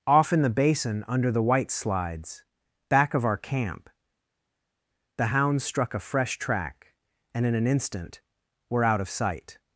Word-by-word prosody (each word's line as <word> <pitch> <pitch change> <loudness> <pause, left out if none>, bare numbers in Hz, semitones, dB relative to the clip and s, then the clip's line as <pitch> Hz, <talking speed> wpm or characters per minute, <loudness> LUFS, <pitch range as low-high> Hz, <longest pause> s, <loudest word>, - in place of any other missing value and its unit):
Off 155 +4 +6
in 165 - +5
the 135 - +3
basin 120 -4 +1
under 125 +1 +1
the 115 0 +1
White 130 +2 +2
Slides, 90 -6 -4 0.5
back 140 +1 +5
of 145 -5 +1
our 105 -3 +1
camp, 115 - -5 1.3
the 120 +1 0
hounds 140 0 +2
struck 130 -5 -2
a - - -2
fresh 130 +4 -2
track - - -5 0.4
and 120 +1 0
in 120 - +1
an 115 +1 +1
instant 115 -10 -3 0.5
were 120 -1 +1
out 110 -3 +3
of 95 - -6
sight. - - -5
120 Hz, 160 wpm, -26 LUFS, 110-135 Hz, 1.3 s, Off